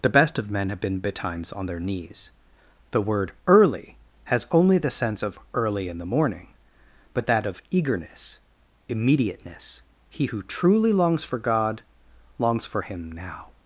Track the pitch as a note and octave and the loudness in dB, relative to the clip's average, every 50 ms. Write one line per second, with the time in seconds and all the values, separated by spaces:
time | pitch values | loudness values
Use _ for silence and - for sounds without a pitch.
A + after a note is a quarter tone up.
0 | - A#2+ A2 C#3 D3+ D3+ - - G#2+ G#2 G2+ G2+ G2 F#2+ G2+ F#2 - G2 F#2+ F#2 | 0 4 4 4 4 4 0 -4 -4 -2 -2 -2 -2 -2 -4 -4 -4 -4 -2 -2
1 | F#2+ G2+ G2 - - F2+ E2+ E2+ E2+ - - G2+ F#2+ F2+ F2 E2+ F2 F#2+ G2 F2+ | -4 -4 -6 -4 -8 -6 -6 -6 -8 -8 -8 -8 -6 -6 -6 -4 -4 -4 -4 -6
2 | E2 - - - - - _ _ _ _ _ _ _ _ _ _ _ _ - A2 | -8 -10 -10 -12 -12 -12 _ _ _ _ _ _ _ _ _ _ _ _ -2 0
3 | G2+ G#2 G#2+ G2+ G2 - - - _ - F3+ G#3+ G#3+ D#3+ G2+ - - - - - | 0 2 0 0 -2 -4 -6 -6 _ 6 8 8 8 6 2 -4 -10 -16 -20 -20
4 | - _ _ _ - - B2+ A#2+ - - - E3 F3+ F#3+ F#3+ F3 D3 C3 - - | -20 _ _ _ -2 -2 0 0 0 2 4 4 6 6 4 4 2 0 0 0
5 | B2+ A2+ G#2+ - - G#2 F2+ - - _ - B2+ A#2 A2 G2+ G2+ F#2+ F2+ E2+ E2+ | -2 -2 -2 -2 -4 -6 -6 -8 -18 _ -4 -2 -2 0 -2 -2 -4 -4 -6 -8
6 | E2+ F2 A2 C#3+ D#3+ C3 F2+ E2 - - _ _ _ _ _ _ - _ _ - | -6 -2 0 2 2 2 0 -4 -12 -20 _ _ _ _ _ _ -20 _ _ -20
7 | _ _ _ B2+ A#2 - A#2 A2 G2+ G#2 F#2 - _ _ - F#3 D#3 C#3+ A#2 F2 | _ _ _ -4 0 2 0 0 0 -2 -8 -8 _ _ 0 0 2 0 -2 -4
8 | D#2 - - - - - - - _ _ _ _ _ _ _ _ _ - A#2+ A2 | -4 -10 -14 -12 -12 -12 -12 -14 _ _ _ _ _ _ _ _ _ -6 -4 0
9 | A2+ B2+ D3 C#3+ A#2+ G2+ E2 - - F2 E2+ - - - - - _ _ _ _ | 2 4 4 4 2 -2 -4 -8 -14 -18 -16 -12 -10 -10 -10 -12 _ _ _ _
10 | _ _ - - C#3+ A#2+ - G#2 F#2+ - - - - F3 G#3 A3 A3 A3+ G#3 F#3+ | _ _ -6 -4 -4 -4 -4 -8 -8 -10 -6 2 4 4 6 6 4 2 4 4
11 | F3 E3+ E3+ D3+ - - - A#2 G#2+ A#2 A2+ A2 A2 A2 A2 A2 - _ _ _ | 4 2 2 0 -2 -6 -6 -4 -2 0 0 2 0 0 -4 -6 -12 _ _ _
12 | _ - - - - - - - A#2+ A#2 A#2 A2+ - - - G#2+ F#2 - G2+ F2 | _ -20 -20 -20 -20 -20 -6 0 0 0 0 0 -4 -4 -4 -6 -6 -4 -10 -10
13 | E2 E2 D#2+ E2+ F2 E2+ D#2+ - - - _ _ _ | -8 -10 -10 -12 -12 -12 -12 -14 -16 -20 _ _ _